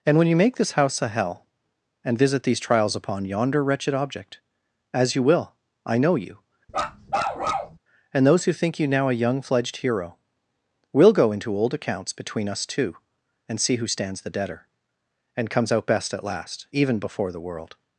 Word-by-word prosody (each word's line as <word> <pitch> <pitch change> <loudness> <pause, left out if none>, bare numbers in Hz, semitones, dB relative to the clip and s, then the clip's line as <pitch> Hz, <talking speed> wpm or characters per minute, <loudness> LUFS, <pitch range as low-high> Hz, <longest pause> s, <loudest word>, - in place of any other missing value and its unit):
And 150 0 +6
when 165 +1 +6
you 165 - +4
make 215 +9 +4
this 220 -5 +1
house 140 -2 +2
a - - -1
hell, 110 -6 -4 0.6
and 120 -2 -1
visit 140 0 +3
these 120 -2 +1
trials 110 -4 +2
upon 100 -2 -6
yonder 125 +9 0
wretched 140 +1 0
object 135 0 -5 0.6
(as 125 -1 +3
you 135 - +1
will; - - +3 0.3
I 115 +1 +1
know 165 +8 +4
you), 145 - -7 1.7
and 135 -2 +4
those 175 +5 +6
who 185 - +3
think 165 0 -3
you 155 - +2
now 135 0 +2
a - - +2
young 120 +2 0
fledged 125 -2 -1
hero, 90 -9 -3 0.8
we'll 200 +11 +10
go 165 - +4
into 105 +1 -4
old 110 +4 0
accounts - - -5
between 105 -2 -6
us 100 - -3
two, - - -3 0.5
and 115 -2 -5
see 125 +3 +3
who 120 -1 -5
stands 95 -3 -3
the - - -9
debtor, 95 -5 -6 0.7
and 120 -3 -2
comes 115 +1 0
out 110 -4 +1
best - - 0
at - - -7
last, - - -8
even 140 -5 +2
before 100 -2 -5
the 85 0 -11
world. 80 -2 -11
125 Hz, 185 wpm, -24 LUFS, 105-140 Hz, 1.7 s, we'll